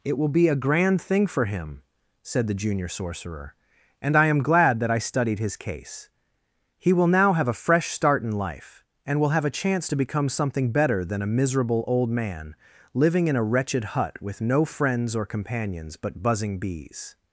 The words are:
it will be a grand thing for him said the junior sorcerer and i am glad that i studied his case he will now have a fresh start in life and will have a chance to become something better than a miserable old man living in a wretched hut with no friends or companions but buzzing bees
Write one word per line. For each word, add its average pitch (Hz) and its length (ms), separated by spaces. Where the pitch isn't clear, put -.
it 139 140
will 151 120
be 170 180
a 151 80
grand 165 440
thing 196 280
for 131 180
him 80 380
said 120 240
the 104 80
junior 98 320
sorcerer 82 640
and 147 140
i 156 100
am 147 160
glad 143 380
that 113 100
i 117 80
studied 113 400
his 104 180
case - 540
he 175 120
will 175 160
now 190 260
have 160 140
a 117 140
fresh 170 280
start 143 340
in 113 80
life 98 520
and 143 140
will 147 100
have 151 160
a 147 100
chance 190 340
to 147 100
become 139 320
something 131 420
better 120 320
than 98 180
a 101 120
miserable 123 520
old 123 260
man 90 440
living 165 340
in 147 80
a 120 80
wretched 123 400
hut 110 240
with 98 180
no 127 240
friends 120 540
or 107 80
companions 98 720
but - 260
buzzing 104 360
bees 87 580